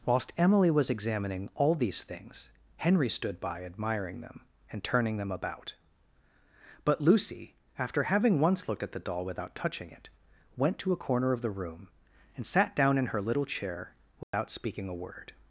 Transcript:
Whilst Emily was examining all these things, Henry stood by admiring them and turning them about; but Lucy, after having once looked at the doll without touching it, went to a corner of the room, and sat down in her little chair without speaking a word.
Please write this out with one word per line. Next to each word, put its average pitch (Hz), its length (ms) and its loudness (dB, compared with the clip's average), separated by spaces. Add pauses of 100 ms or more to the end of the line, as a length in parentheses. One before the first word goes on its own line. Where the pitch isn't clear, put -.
Whilst 127 320 2
Emily 185 360 6
was 147 180 4
examining 101 640 -2
all 147 220 2
these 123 260 0
things, - 480 -12 (280)
Henry 165 320 4
stood 101 300 -4
by 87 240 -6
admiring 95 580 -4
them - 200 -14 (300)
and 104 120 -6
turning 113 340 0
them 101 140 -4
about; - 440 -8 (1080)
but - 180 2
Lucy, 143 520 2 (240)
after 131 320 -2
having 202 300 4
once 180 280 2
looked 104 140 -2
at 101 120 -6
the 87 120 -8
doll 90 180 -2
without 92 300 -6
touching - 380 -6
it, - 180 -20 (480)
went 151 220 0
to 185 120 -2
a 175 60 2
corner 127 360 0
of 117 80 -2
the 117 100 -2
room, 92 380 -8 (460)
and 123 120 -6
sat - 280 2
down 139 220 4
in 131 160 0
her 104 80 0
little 127 240 0
chair 90 480 -6 (260)
without - 300 -6
speaking 98 400 -6
a 90 60 -6
word. - 380 -12 (160)